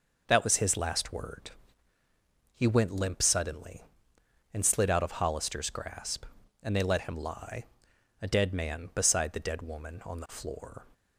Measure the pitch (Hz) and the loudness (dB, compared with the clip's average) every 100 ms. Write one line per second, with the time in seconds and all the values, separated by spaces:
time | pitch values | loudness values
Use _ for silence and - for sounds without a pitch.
0 | _ _ - 117 110 - 98 - 82 80 | _ _ 4 4 6 2 4 2 0 -2
1 | - - - - - - - _ _ _ | -4 -8 -8 -10 -16 -20 -20 _ _ _
2 | _ _ _ _ _ _ 120 117 107 98 | _ _ _ _ _ _ 4 6 4 0
3 | 95 87 - 92 82 78 - - - _ | -2 2 4 4 0 -6 -12 -16 -20 _
4 | _ _ _ _ _ 104 - - 95 87 | _ _ _ _ _ 0 2 4 4 4
5 | 85 - 85 78 - - - - - - | 0 0 0 0 -4 -4 -6 -6 -10 -10
6 | - - - - - _ 107 98 95 90 | -8 -8 -8 -18 -20 _ -2 0 2 2
7 | - 80 78 - - 113 - _ _ _ | 0 -6 -6 -8 -10 -10 -12 _ _ _
8 | _ _ 107 104 98 92 80 76 87 - | _ _ 0 2 2 0 -4 -6 -6 2
9 | - 90 78 85 85 80 82 78 76 87 | 4 4 0 -2 -4 -6 -6 -10 -10 -12
10 | - 85 82 - - - - - - _ | -10 -10 -10 -10 -8 -8 -10 -14 -18 _
11 | _ | _